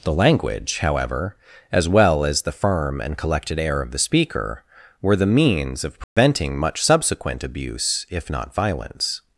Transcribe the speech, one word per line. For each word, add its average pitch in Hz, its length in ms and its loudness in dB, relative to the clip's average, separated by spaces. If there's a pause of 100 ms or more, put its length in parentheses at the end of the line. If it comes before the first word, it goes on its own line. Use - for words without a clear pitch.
The 80 100 0
language, 78 640 0
however, 67 580 -2 (340)
as 90 160 2
well 87 380 6
as 73 160 0
the - 100 -6
firm 76 500 -2
and 73 160 -6
collected 80 420 -4
air 73 240 -2
of 60 80 -8
the 67 80 -6
speaker, 55 640 -2 (360)
were 101 160 2
the 95 120 2
means 98 560 2
of - 160 -10
preventing 110 580 2
much 78 260 -2
subsequent - 600 0
abuse, - 680 -6
if 87 220 -6
not 67 260 -6
violence. - 680 -4 (160)